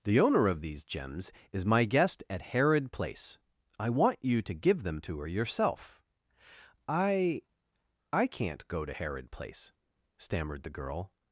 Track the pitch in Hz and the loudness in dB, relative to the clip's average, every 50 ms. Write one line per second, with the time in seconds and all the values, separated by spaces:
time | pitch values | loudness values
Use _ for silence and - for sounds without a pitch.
0 | _ 104 104 127 190 285 277 185 113 98 90 78 78 78 76 71 - - - 78 | _ 4 6 6 6 6 6 6 4 4 2 0 -4 -8 -8 -8 -10 -8 -8 -8
1 | 67 67 69 85 95 - - - - _ - 95 90 104 113 117 120 104 120 139 | -6 -6 -8 -8 -8 -10 -14 -18 -18 _ -6 -2 2 4 4 4 4 4 4 4
2 | 175 190 - _ - _ 95 85 - - - 123 139 151 156 151 139 127 - - | 4 2 0 _ -10 _ -8 -10 -8 -4 0 2 4 4 4 2 0 -4 -4 -4
3 | 92 69 - - - - - _ _ _ _ _ _ _ _ - 107 117 120 135 | -4 -4 -4 -8 -12 -12 -12 _ _ _ _ _ _ _ _ -4 -2 0 2 4
4 | 196 254 - _ - 127 120 113 107 - 90 80 87 175 202 170 104 87 78 78 | 4 4 2 _ 0 2 2 2 0 -2 -8 2 4 2 4 4 0 -2 -4 -4
5 | - - 82 73 73 80 90 104 117 110 - - 220 160 - - - - - _ | -4 -6 -6 -6 -4 -4 -2 -2 -2 -2 0 0 0 0 0 -4 -12 -20 -20 _
6 | _ _ _ _ _ _ _ _ - - - - - - _ _ _ - 147 170 | _ _ _ _ _ _ _ _ -20 -20 -20 -20 -20 -20 _ _ _ -2 0 0
7 | 190 202 196 190 185 175 151 - _ _ _ _ _ _ _ _ _ _ _ _ | 2 2 2 2 2 2 0 -2 _ _ _ _ _ _ _ _ _ _ _ _
8 | _ _ - 180 240 254 - - 113 87 73 - - _ - 82 76 71 69 - | _ _ 0 2 2 0 0 -2 -2 -2 -2 -8 -8 _ -4 -4 -4 -4 -6 -6
9 | 85 76 69 65 65 62 - - - - - - - - _ _ _ _ _ _ | -6 -6 -6 -8 -10 -12 -12 -12 -12 -10 -10 -14 -14 -16 _ _ _ _ _ _
10 | _ _ _ _ - - - 85 78 76 73 69 - 76 71 76 69 67 71 85 | _ _ _ _ -8 -4 -2 -2 -2 -4 -6 -8 -10 -10 -10 -8 -8 -6 -6 -6
11 | 95 - _ _ _ _ | -8 -8 _ _ _ _